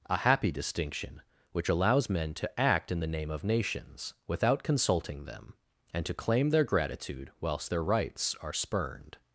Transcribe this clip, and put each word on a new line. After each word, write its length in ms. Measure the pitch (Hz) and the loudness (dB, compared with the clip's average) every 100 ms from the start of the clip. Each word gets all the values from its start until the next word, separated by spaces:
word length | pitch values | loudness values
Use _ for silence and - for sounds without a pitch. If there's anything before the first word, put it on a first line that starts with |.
| - | 0
A 100 | 90 | 2
happy 340 | 123 135 95 | 4 4 2
distinction, 680 | 71 - - 73 - 78 76 _ _ _ | -2 -4 -2 -4 -4 -10 -12 _ _ _
which 180 | 87 85 | -2 0
allows 400 | 85 98 135 127 | 2 4 4 2
men 240 | 92 80 | 0 0
to 240 | 78 - - | -4 -6 0
act 320 | 135 87 - | 2 2 0
in 100 | 87 | -2
the 80 | 80 | 0
name 220 | 80 76 | -2 -2
of 140 | 78 | -2
nations 720 | 95 113 104 - - - - - - | 0 0 0 -6 -10 -12 -12 -12 -4
without 360 | 87 117 135 | 2 2 2
consulting 640 | - 143 - 87 - 71 71 | 2 2 4 2 0 -10 -10
them, 280 | - 53 - _ _ _ | -10 -14 -20 _ _ _
and 140 | 85 82 | -4 -2
to 80 | |
claim 360 | 87 - 117 147 | -2 2 4 4
their 140 | 156 | 2
gratitude 680 | 147 92 73 - - 65 69 _ | 4 2 2 -4 -8 -8 -10 _
whilst 320 | 82 76 - | -2 -2 -2
their 140 | 87 | 0
rights 520 | 82 110 82 - - - | 2 2 0 -4 -6 -4
are 120 | 78 | -6
spurned. 640 | - - 101 71 50 - - _ | -6 -2 -2 -2 -8 -16 -20 _